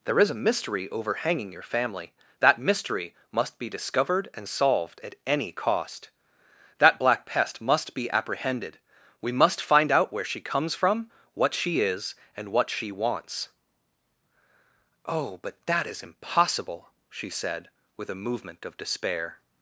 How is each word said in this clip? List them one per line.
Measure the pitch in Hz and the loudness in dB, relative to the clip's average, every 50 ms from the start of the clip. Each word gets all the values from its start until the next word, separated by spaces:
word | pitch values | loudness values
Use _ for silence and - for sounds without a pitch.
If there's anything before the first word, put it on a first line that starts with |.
| _ | _
"There | - 117 143 | 0 4 4
is | 208 196 | 4 4
a | - 107 | 2 0
mystery | 123 202 247 - - - 107 95 95 - | 0 0 0 0 -4 -4 -4 -4 -4 -4
overhanging | - 113 110 107 98 - - 160 175 143 107 95 | -6 -4 -2 -4 -4 -2 -2 -2 -2 -2 -4 -8
your | 90 90 | -10 -14
family; | - - - 120 123 120 101 92 85 - _ _ _ _ _ _ | -8 -4 -2 -2 -2 -2 -4 -8 -10 -12 _ _ _ _ _ _
that | - 131 135 | 6 6 6
mystery | 117 127 165 202 - - - 117 95 87 85 _ _ _ _ - | 6 0 -2 -2 -2 -2 -4 -4 -4 -4 -8 _ _ _ _ -2
must | 113 127 - _ _ | -2 -2 -2 _ _
be | 123 110 | -10 -8
discovered | 98 90 - - - 131 139 - 180 190 185 - - | -8 -8 -8 -2 0 0 0 2 0 -2 -2 -6 -14
and | 110 104 | -12 -12
solved | - - - 139 139 127 92 85 - - - | -10 -2 2 2 4 4 2 0 -4 -10 -14
at | - 101 - _ _ | -14 -14 -14 _ _
any | 131 147 147 117 90 | -2 -2 -2 -2 -6
cost. | - - - 120 104 90 78 - - - - - _ _ _ _ _ _ _ _ _ _ - - _ | -8 -2 0 0 0 0 -2 -6 -12 -16 -16 -20 _ _ _ _ _ _ _ _ _ _ -20 -20 _
That | _ 143 160 - - | _ 6 6 8 8
Black | 127 127 120 - - | 6 6 6 4 0
Pest | - - 147 113 - - - | -2 0 0 0 0 -2 -6
must | 113 120 143 156 - - _ | 2 2 2 2 2 -6 _
be | 127 120 113 | -6 -4 0
apprehended. | - 110 - - 101 - - 131 127 123 98 82 - - _ _ _ _ _ _ _ _ | 0 0 0 0 -6 -2 -2 -2 -2 -2 -6 -8 -10 -16 _ _ _ _ _ _ _ _
We | - 120 | -4 -2
must | 123 127 151 180 - - | 6 6 6 6 6 -2
find | - - 151 147 156 143 | 2 4 6 6 6 6
out | 139 156 190 - | 4 4 4 2
where | - 104 92 | -2 -4 -4
she | - - 104 | -4 -6 -8
comes | - - - 139 156 165 - | -6 -2 -2 0 0 0 0
from, | - - 185 214 226 226 - _ _ _ _ _ | 2 2 2 2 2 -2 -8 _ _ _ _ _
what | - 123 143 - | 2 2 2 2
she | - - 175 170 135 | 0 -2 0 2 2
is, | 107 98 92 98 - - - _ - _ _ | 2 2 0 -2 -6 -10 -12 _ -20 _ _
and | - 107 101 | -12 -8 0
what | 98 117 120 - | 2 2 2 2
she | - - 120 104 | -4 -6 -6 -6
wants!" | 98 95 107 120 110 82 - - - - - - _ _ _ _ _ _ _ _ _ _ _ _ _ _ _ _ _ _ _ _ _ _ _ _ _ _ _ _ _ _ _ | -4 -2 -2 -2 -2 -4 -6 -10 -10 -10 -10 -10 _ _ _ _ _ _ _ _ _ _ _ _ _ _ _ _ _ _ _ _ _ _ _ _ _ _ _ _ _ _ _
"Oh, | - 170 160 143 107 92 | -4 -2 -2 -2 -4 -8
but | 90 - 101 - _ _ | -8 -8 -10 -10 _ _
that | - 170 170 156 | -2 -2 0 -2
is | - 98 - - | -4 -8 -10 -12
impossible!" | 87 80 _ - - - - - - - - 92 - 85 90 - _ _ _ _ _ | -16 -16 _ -12 0 2 2 2 2 0 -4 -4 -6 -8 -10 -12 _ _ _ _ _
she | - - - 98 | -12 -10 -10 -8
said | - - - 90 85 82 85 - _ _ _ _ _ | -6 -4 -4 -4 -4 -6 -8 -14 _ _ _ _ _
with | - 104 - | -12 -8 -8
a | 95 95 | -8 -6
movement | 101 117 120 110 - 90 85 _ - | -4 -4 -4 -4 -6 -12 -16 _ -12
of | 90 78 | -12 -10
despair. | - 87 - - - - 98 90 85 82 82 - _ _ _ _ _ | -10 -8 -8 -6 -4 -2 -4 -2 -2 -4 -8 -10 _ _ _ _ _